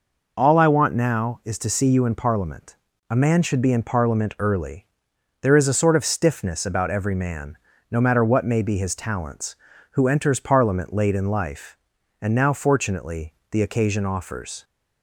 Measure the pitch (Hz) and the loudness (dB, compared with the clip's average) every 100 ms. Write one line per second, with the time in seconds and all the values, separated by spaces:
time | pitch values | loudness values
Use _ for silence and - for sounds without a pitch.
0 | _ _ _ - 131 160 160 147 147 113 | _ _ _ 0 4 6 6 4 2 0
1 | 123 113 113 120 110 107 113 - 131 131 | -2 -2 -4 -6 -8 -6 -4 0 2 2
2 | 120 110 123 110 85 67 - _ _ _ | 2 0 -2 0 -4 -8 -16 _ _ _
3 | _ 117 143 170 165 135 127 120 - 123 | _ 0 2 2 2 0 2 0 0 0
4 | 117 110 104 - 104 98 71 78 _ _ | 2 0 -2 -2 -2 -2 -4 -12 _ _
5 | _ _ _ _ 131 147 139 127 165 160 | _ _ _ _ 4 4 4 2 2 2
6 | - - 165 - 95 78 98 92 90 101 | 0 0 0 0 -6 -4 -4 -2 -2 -2
7 | 98 92 90 78 71 - _ _ _ 117 | -2 -2 -4 -6 -10 -16 _ _ _ 0
8 | 127 120 113 131 - 117 107 98 95 - | 2 2 4 2 2 0 0 -2 -2 -6
9 | 113 98 78 - - - _ - _ - | -6 -6 -6 -10 -14 -14 _ -20 _ 0
10 | 127 147 151 131 - 135 113 92 85 101 | 2 2 0 -2 2 2 4 0 -4 0
11 | 104 98 98 104 80 71 - _ _ _ | 0 0 -2 -2 -4 -8 -18 _ _ _
12 | _ _ 104 117 143 139 143 139 - 92 | _ _ -2 0 0 0 2 2 0 -6
13 | 67 82 80 _ _ 110 101 120 107 101 | -6 -10 -10 _ _ -2 -2 0 0 0
14 | 98 95 - 64 - - _ _ _ _ | -2 -4 -6 -12 -12 -16 _ _ _ _